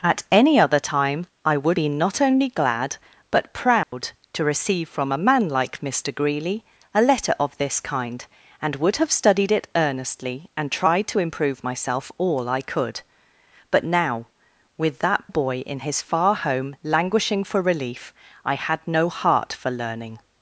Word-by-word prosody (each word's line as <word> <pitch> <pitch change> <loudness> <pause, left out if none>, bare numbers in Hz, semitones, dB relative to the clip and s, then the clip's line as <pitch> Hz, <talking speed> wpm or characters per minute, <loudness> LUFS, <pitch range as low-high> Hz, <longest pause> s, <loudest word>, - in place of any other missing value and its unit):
At 175 - +2
any 275 +10 +8
other 150 - +6
time 140 +4 -1 0.2
I 155 -1 +4
would 165 +6 +1
been 150 -4 -1
not 185 - 0
only 270 0 +4
glad, 250 - -1 0.3
but - - +1
proud, 220 - +1 0.2
to 160 - -2
receive 165 +3 0
from 140 -1 -3
a 135 - +1
man 235 - +4
like 130 +1 -2
Mister 140 0 -2
Greeley 150 +9 -2 0.3
a 210 - +5
letter 255 +1 +4
of 145 0 -2
this 140 -1 -1
kind, 125 -3 -5 0.4
and 150 -2 -2
would 175 +8 +2
have 320 0 +1
studied 200 -1 +4
it 210 - +2
earnestly 130 0 -2
and 150 -3 -3
tried 175 +6 +2
to 210 - 0
improve 155 -8 -1
myself 125 +1 -4
all 160 -9 0
I 130 +1 -1
could; 135 - -4 0.7
but - - +4
now, 160 -9 0 0.5
with 160 -4 -1
that - - 0
boy 135 -9 -2
in 135 +1 -8
his 145 +1 -2
far 180 +5 +2
home 135 -5 -3
languishing 195 +6 +1
for 195 0 0
relief, 140 -9 -3 0.3
I 135 +2 0
had 160 +3 -3
no 165 0 +2
heart 175 0 +1
for 130 - -4
learning. 115 -2 -7
155 Hz, 170 wpm, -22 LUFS, 135-185 Hz, 0.7 s, any